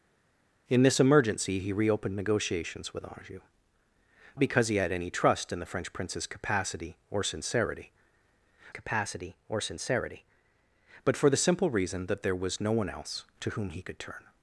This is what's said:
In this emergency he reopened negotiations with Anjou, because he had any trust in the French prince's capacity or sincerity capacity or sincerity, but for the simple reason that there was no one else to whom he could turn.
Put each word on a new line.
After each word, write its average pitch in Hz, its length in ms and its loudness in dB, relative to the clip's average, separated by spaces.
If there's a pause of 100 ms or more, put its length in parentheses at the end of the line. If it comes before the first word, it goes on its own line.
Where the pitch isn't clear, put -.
(680)
In 127 140 6
this 131 160 6
emergency 123 600 6
he 98 120 -2
reopened 104 460 2
negotiations 98 760 -2
with - 120 -8
Anjou, - 340 -14 (1000)
because 123 300 4
he 107 80 2
had 92 160 2
any 90 180 -2
trust - 400 2
in 90 80 -4
the 87 60 -6
French 90 260 -6
prince's - 340 -6
capacity 92 680 -6 (160)
or 101 140 -2
sincerity 85 640 -4 (800)
capacity 104 640 -6 (140)
or 107 140 -2
sincerity, 87 600 -4 (800)
but 131 120 2
for 147 140 6
the 135 80 4
simple 175 320 2
reason 92 380 -2
that 101 160 -4
there 95 120 0
was 90 240 -4
no 104 120 0
one 110 180 0
else - 360 -10 (160)
to - 100 -4
whom 101 180 -6
he 87 140 -10
could - 160 -12
turn. - 240 -12 (200)